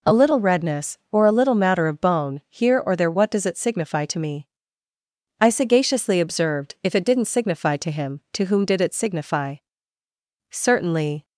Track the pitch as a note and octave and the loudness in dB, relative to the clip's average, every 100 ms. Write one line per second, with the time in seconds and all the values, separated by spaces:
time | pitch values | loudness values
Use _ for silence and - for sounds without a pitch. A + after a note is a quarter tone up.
0 | - A3+ D4 C#4+ G3 F3+ D#3+ D3 - - | 2 4 4 4 2 0 -2 -4 -8 -14
1 | _ G#3+ G#3+ A3 C4+ A3 F#3 F3+ D#3+ D3+ | _ 2 4 4 2 2 2 2 0 0
2 | F3+ E3+ C#3+ C#3+ _ - A#3 B3+ - F3 | 0 0 -2 -8 _ -2 0 2 0 0
3 | E3+ E3+ G#3+ G#3 F#3+ - A#3+ A3+ D#3 D3+ | 0 2 0 0 -4 -4 -4 -4 -4 -4
4 | D3+ E3+ D#3 D3 - _ _ _ _ _ | -4 -4 -6 -8 -12 _ _ _ _ _
5 | _ _ _ _ A3+ A3+ A#3+ B3 C4+ B3+ | _ _ _ _ 2 2 4 4 4 -2
6 | - F3+ E3 - D#3+ D3 C#3+ - F#3 G3+ | 0 0 0 0 -2 -2 -6 -6 -2 0
7 | F3+ B3+ G#3+ B3 A3 D#3+ D#3 D3 E3+ D3+ | 2 0 0 -2 -2 -2 -2 -2 -4 -6
8 | C#3 C#3+ _ - F#3+ G3+ G3+ F#3+ F3+ - | -6 -8 _ -6 0 0 2 0 0 -2
9 | A3+ F3 - D3+ C#3 C#3+ _ _ _ _ | -4 -4 -4 -4 -4 -10 _ _ _ _
10 | _ _ _ _ _ - - B3 F3 E3 | _ _ _ _ _ -4 0 0 0 -2
11 | D3+ D3 _ | -2 -6 _